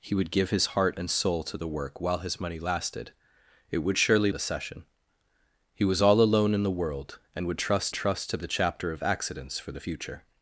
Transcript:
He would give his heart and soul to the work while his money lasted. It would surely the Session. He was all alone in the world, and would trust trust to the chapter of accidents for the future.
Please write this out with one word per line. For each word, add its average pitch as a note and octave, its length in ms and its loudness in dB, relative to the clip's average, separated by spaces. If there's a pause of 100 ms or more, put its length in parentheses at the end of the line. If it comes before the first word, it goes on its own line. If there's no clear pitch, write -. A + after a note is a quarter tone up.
He - 120 -2
would F#2 160 0
give F#2+ 180 2
his G2+ 180 2
heart F#2+ 300 2
and F2+ 120 -6
soul E2+ 340 0
to - 140 -8
the E2 100 -6
work D2 340 -6
while F2 160 0
his F2 220 -6
money E2+ 200 -6
lasted. E2+ 520 -4 (580)
It E2+ 80 -2
would F2 220 0
surely G#2 320 4
the F#2 120 -2
Session. - 420 -6 (880)
He - 120 0
was F#2+ 180 4
all G#2 180 8
alone G#2+ 320 6
in G2+ 120 2
the G2 60 2
world, D#2 480 -4 (140)
and F2+ 140 -4
would E2+ 100 -2
trust - 380 -2
trust - 380 -2
to - 80 -2
the E2 100 -8
chapter F2 440 -2
of D#2 100 -6
accidents C#2 580 -4
for - 120 -10
the C#2 100 -10
future. - 460 -8 (160)